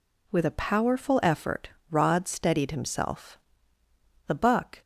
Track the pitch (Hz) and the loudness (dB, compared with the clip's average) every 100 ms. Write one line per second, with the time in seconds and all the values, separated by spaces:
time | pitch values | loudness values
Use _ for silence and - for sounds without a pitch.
0 | _ _ _ 180 160 - - 208 233 254 | _ _ _ 0 0 -2 -2 0 2 0
1 | - 262 175 151 - - - - _ 156 | 2 2 2 0 -4 -8 -10 -20 _ 2
2 | 156 175 185 - 175 160 139 151 - - | 4 2 -2 -4 0 0 -2 -4 -6 -4
3 | - - - - _ _ _ _ _ _ | -4 -6 -12 -20 _ _ _ _ _ _
4 | _ _ - 147 233 240 - - | _ _ -6 0 2 2 -2 -18